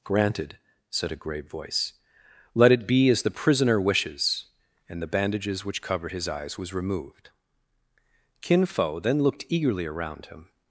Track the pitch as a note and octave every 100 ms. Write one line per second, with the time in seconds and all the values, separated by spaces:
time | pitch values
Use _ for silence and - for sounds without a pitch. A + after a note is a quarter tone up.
0 | - G2+ G#2 - D2 - _ _ _ -
1 | E2 D#2 D#2 D2+ C#2+ D#2+ - - - _
2 | _ _ _ - _ A2+ B2 B2 G#2 B2+
3 | C3 A#2 G#2 - - C3+ B2+ G#2+ F#2+ F#2+
4 | D#2+ C#2+ - - - _ _ _ - F2
5 | E2 G2 G2 G#2 G2+ F#2+ G2+ - - F#2
6 | E2 F#2 E2 D2 D2 - F2+ F2+ F#2 F#2
7 | C#2 _ - _ _ _ _ _ _ _
8 | _ _ _ _ - F3 F#3 - E2 D#2+
9 | G2+ D3 C#3 - - E3 D3 F#2 E2 D#2
10 | D#2+ D2 - D#2 E2 _ _